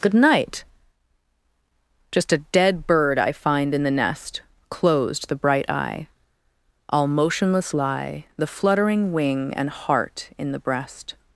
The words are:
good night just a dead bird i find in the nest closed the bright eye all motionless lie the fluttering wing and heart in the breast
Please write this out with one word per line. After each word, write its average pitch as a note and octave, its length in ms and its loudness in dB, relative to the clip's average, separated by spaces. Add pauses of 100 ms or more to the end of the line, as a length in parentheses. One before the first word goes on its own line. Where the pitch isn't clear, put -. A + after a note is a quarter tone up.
good G3+ 140 2
night B3 480 4 (1500)
just - 220 2
a D#3 60 2
dead F#3 480 2
bird D3 320 4
i A2 120 2
find C#3+ 440 0
in C#3+ 80 0
the C#3 80 0
nest - 500 -2 (300)
closed D3 580 0
the C#3 60 -2
bright C#3 340 0
eye C#3+ 380 -6 (800)
all D3 180 2
motionless E3+ 640 0
lie C#3 540 -4 (100)
the D3+ 120 -4
fluttering G3+ 680 0
wing C#3 400 -2
and C#3 160 -4
heart - 720 -2
in C#3+ 140 -6
the C3+ 60 -8
breast - 540 -8 (220)